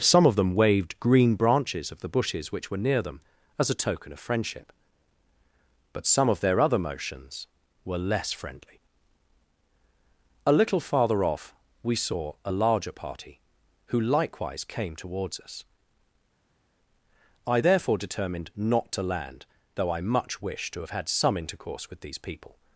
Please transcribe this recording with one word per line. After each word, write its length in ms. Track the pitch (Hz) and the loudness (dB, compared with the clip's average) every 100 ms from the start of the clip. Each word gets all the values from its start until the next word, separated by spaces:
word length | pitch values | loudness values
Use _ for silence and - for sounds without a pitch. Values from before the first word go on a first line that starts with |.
Some 240 | - 175 | 6 8
of 100 | 160 | 8
them 200 | 101 92 | 6 2
waved 440 | 92 110 101 87 - | 4 4 4 0 -4
green 360 | 120 131 120 | 4 6 6
branches 560 | 104 113 135 127 87 73 | 4 4 4 0 -8 -10
of 80 | - | -10
the 100 | 85 | -2
bushes 420 | 131 - 82 76 | -2 -2 -6 -6
which 200 | 101 - | -8 -6
were 160 | 98 120 | -4 0
near 160 | 131 | 0
them 180 | 90 71 _ _ _ - | -2 -12 _ _ _ -2
as 100 | 139 | 0
a 60 | |
token 360 | 131 - - - | 0 -2 -4 -8
of 80 | 71 | -16
friendship; 540 | - 117 107 - - _ _ _ _ _ _ _ _ _ _ _ _ | -4 -2 -2 -10 -18 _ _ _ _ _ _ _ _ _ _ _ _
but 140 | - - | -6 2
some 200 | - 131 | 4 4
of 120 | 98 | 4
their 200 | 95 95 | 2 4
other 200 | 147 117 | 4 2
motions 680 | 80 69 - 67 67 - - _ _ _ | -2 -6 -10 -12 -14 -16 -18 _ _ _
were 140 | 92 90 | -6 -4
less 320 | 92 104 - | -2 -2 -4
friendly. 500 | - 78 65 - _ _ _ _ _ _ _ _ _ _ _ _ _ _ _ _ _ | -10 -12 -14 -20 _ _ _ _ _ _ _ _ _ _ _ _ _ _ _ _ _
A 80 | - | 4
little 280 | 151 - 185 | 4 4 0
farther 440 | - 139 117 104 | 2 2 4 2
off 300 | 87 73 - _ _ _ | 2 0 -8 _ _ _
we 120 | 117 | -2
saw 380 | 117 - 90 76 - | -2 -2 -4 -6 -8
a 80 | 98 | -4
larger 440 | 95 113 110 90 | 0 2 2 -2
party 480 | - 76 - - - _ _ _ _ _ | -10 -10 -10 -16 -20 _ _ _ _ _
who 120 | 120 | -2
likewise 640 | 113 147 165 - 76 69 | 0 0 -2 -6 -8 -8
came 320 | - - 95 | -10 -6 -6
towards 420 | 80 90 95 92 - | -8 -8 -6 -6 -8
us. 280 | - - - _ _ _ _ _ _ _ _ _ _ _ _ _ _ _ _ _ - | -14 -18 -20 _ _ _ _ _ _ _ _ _ _ _ _ _ _ _ _ _ 0
I 140 | 120 | 2
therefore 380 | 147 185 - 104 | 4 2 2 -2
determined 540 | 101 - 95 87 85 | -2 -4 -4 -4 -8
not 380 | 104 107 117 - | -4 0 0 0
to 100 | - | -6
land 420 | 92 87 69 67 - _ _ | -4 -4 -6 -14 -20 _ _
though 160 | - 90 | -4 -2
I 80 | 85 | -2
much 420 | 92 123 - - | 0 -2 -2 -8
wished 320 | 95 - - | -8 -8 -10
to 60 | - | -8
have 100 | 82 | -8
had 180 | 101 - | -8 -4
some 280 | - 143 95 | 0 0 0
intercourse 520 | 82 - - 69 - | -6 -12 -12 -12 -12
with 100 | 78 | -14
these 200 | 76 - | -12 -12
people. 380 | - 76 - _ _ | -12 -12 -16 _ _